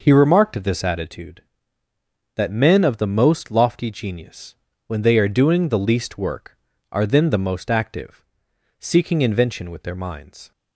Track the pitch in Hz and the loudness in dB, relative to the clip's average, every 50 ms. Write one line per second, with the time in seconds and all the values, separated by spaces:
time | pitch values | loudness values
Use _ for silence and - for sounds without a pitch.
0 | - 147 139 139 143 143 165 202 214 - - 104 95 98 90 - - 90 85 82 | 4 6 6 6 6 6 4 4 2 2 -2 -6 -4 -4 -4 -2 -2 -4 -4 -4
1 | 82 82 - - 85 78 78 - _ _ _ _ _ _ _ _ _ _ _ _ | -6 -10 -10 -16 -16 -16 -18 -20 _ _ _ _ _ _ _ _ _ _ _ _
2 | _ _ _ _ _ _ _ - 104 85 101 110 131 156 185 202 190 147 117 - | _ _ _ _ _ _ _ -4 -4 -4 0 0 2 4 4 4 2 0 0 -2
3 | 110 98 98 110 120 147 165 - - - 107 113 120 120 - - 123 113 107 - | -4 -2 2 2 2 2 2 0 -6 -2 0 2 2 2 0 -6 -10 -10 -8 -8
4 | - 98 90 85 80 - _ - - - _ _ _ _ _ _ _ _ 113 107 | -10 -10 -10 -10 -14 -18 _ -20 -20 -20 _ _ _ _ _ _ _ _ -6 0
5 | 104 117 117 110 104 101 101 120 135 156 170 175 180 147 113 98 98 107 113 120 | 2 4 4 4 2 2 2 2 2 2 2 2 0 0 0 0 2 0 0 -2
6 | - - - - 98 82 69 - _ - _ _ _ _ _ _ _ _ - 101 | -2 -8 -8 -6 -6 -6 -6 -8 _ -20 _ _ _ _ _ _ _ _ -4 -4
7 | 107 101 120 147 165 160 117 95 95 95 92 90 - - 117 110 110 _ - 87 | -2 2 2 2 2 2 0 -2 -2 -4 -4 -6 -4 -4 -4 -4 -4 _ -10 -12
8 | 65 - _ _ _ _ _ _ _ _ _ _ _ _ _ _ - - - 175 | -12 -12 _ _ _ _ _ _ _ _ _ _ _ _ _ _ -10 0 0 0
9 | 160 - 175 156 135 117 104 110 123 123 - - 87 87 85 80 - 87 85 90 | 0 2 -2 0 0 0 2 0 0 -2 -4 -10 -12 -12 -14 -10 -10 -10 -8 -8
10 | 92 90 80 73 71 - _ - - _ _ _ _ _ _ | -8 -8 -10 -12 -16 -20 _ -20 -20 _ _ _ _ _ _